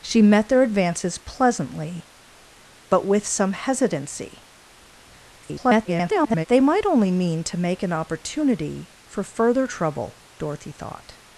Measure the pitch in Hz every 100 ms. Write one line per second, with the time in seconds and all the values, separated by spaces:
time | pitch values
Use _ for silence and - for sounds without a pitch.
0 | - 226 208 208 214 254 262 202 180 170
1 | 180 - - - 254 - 143 165 156 175
2 | - - - - - - - - - 185
3 | 190 202 - - 196 196 - 262 226 151
4 | 143 - - - - - - - - -
5 | - - - - - 147 254 220 202 170
6 | 180 415 294 165 160 247 269 370 415 285
7 | 196 180 180 160 165 175 175 185 185 160
8 | 160 165 - 302 294 214 147 139 165 -
9 | - - 190 - 226 247 262 - 160 147
10 | 110 - - - 147 147 - - - 82
11 | - - -